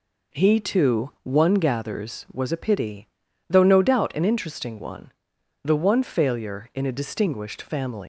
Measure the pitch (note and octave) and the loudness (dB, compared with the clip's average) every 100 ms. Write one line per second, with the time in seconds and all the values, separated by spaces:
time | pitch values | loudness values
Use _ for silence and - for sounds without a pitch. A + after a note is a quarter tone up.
0 | _ _ _ - G3 A3 G#3+ F#3+ C#3 A2+ | _ _ _ 2 4 4 2 2 2 2
1 | C3 _ - C#3 E3 G3+ D#3+ A#2 A2 G#2+ | -4 _ -2 2 4 4 2 0 -4 -8
2 | A2 - - B2+ B2+ E3 - G3 A2 G#2 | -8 -12 -12 -6 -4 -4 -2 -2 -2 -8
3 | - _ _ _ _ F#3 F#3 F#3+ F#3+ B3+ | -18 _ _ _ _ 4 6 6 4 2
4 | D3+ - F3+ A#3 D#3+ - B2 G#2+ D#2 - | 0 -2 -2 -2 -6 -10 -10 -8 -10 -12
5 | - _ _ _ _ _ C#3+ D3+ F3+ A#3+ | -16 _ _ _ _ _ -2 0 2 2
6 | B3 - C#3 A#2+ G#2+ G2+ A#2 - C3+ B2+ | 0 0 0 0 -4 -8 -8 -6 -4 -4
7 | C#3+ - G3+ A2+ G#2 - - D3 C3 A2 | -8 -2 -2 -2 -8 -12 -8 -6 -4 -6